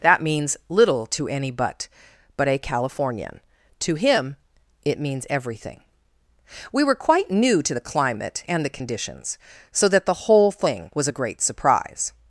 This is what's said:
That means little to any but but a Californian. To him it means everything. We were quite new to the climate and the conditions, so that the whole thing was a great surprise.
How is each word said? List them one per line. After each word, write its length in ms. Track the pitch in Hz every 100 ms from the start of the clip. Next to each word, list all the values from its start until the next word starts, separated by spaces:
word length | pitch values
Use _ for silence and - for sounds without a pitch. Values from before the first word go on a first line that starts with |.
That 200 | 165 180
means 360 | 160 151 147 - _
little 380 | 180 226 131 113
to 200 | - 139
any 220 | 139 135
but 380 | 123 120 - - _ - _ _ -
but 100 | 139
a 100 | 135
Californian. 840 | - 120 127 - 135 113 - - _ _ _ _
To 140 | -
him 400 | 156 262 233 131 143 _ _ _ _
it 160 | 143 -
means 280 | 147 135 -
everything. 520 | 139 123 113 - - _ _ _ _ _ _ _ - -
We 100 | 254
were 120 | 285
quite 360 | 262 - 370 -
new 300 | 190 254 190
to 120 | 135
the 140 | 123 -
climate 560 | 151 135 107 104 - -
and 180 | 170 139
the 120 | -
conditions, 600 | 127 113 - 65 - - - - -
so 180 | - 202
that 160 | 190 -
the 220 | 180 -
whole 240 | 214 202
thing 380 | - 170 104 80
was 140 | 147 143
a 100 | 139
great 240 | 120 -
surprise. 720 | - 110 147 120 - - - _ _